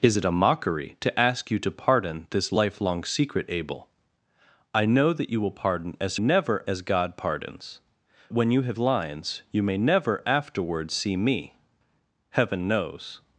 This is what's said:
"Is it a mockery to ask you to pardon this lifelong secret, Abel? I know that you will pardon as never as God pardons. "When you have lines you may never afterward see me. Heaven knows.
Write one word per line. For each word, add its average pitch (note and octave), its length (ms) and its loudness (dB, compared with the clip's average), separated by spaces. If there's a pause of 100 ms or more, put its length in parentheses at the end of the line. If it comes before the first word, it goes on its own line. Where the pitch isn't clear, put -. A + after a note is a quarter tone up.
"Is A2+ 160 4
it F#2+ 80 0
a F2+ 80 2
mockery F2+ 680 0
to - 180 0
ask B2 320 2
you G#2 80 0
to F#2+ 120 -2
pardon F2 580 0
this G2 240 -2
lifelong G2 500 0
secret, - 460 -2
Abel? D#2 400 -6 (840)
I G#2+ 120 4
know C3+ 260 4
that - 180 -4
you A2+ 120 0
will G2 100 0
pardon F2 480 -2
as G2 200 -4
never C3+ 480 2
as F#2 160 -4
God F2+ 340 0
pardons. - 640 -8 (540)
"When A#2 200 2
you C3 80 4
have A#2+ 180 -4
lines F2 720 -2
you G#2 140 2
may G2 140 0
never B2 480 2
afterward F2 680 -2
see G2 240 -2
me. G2 400 -2 (760)
Heaven F#2+ 380 0
knows. G2+ 520 -4 (180)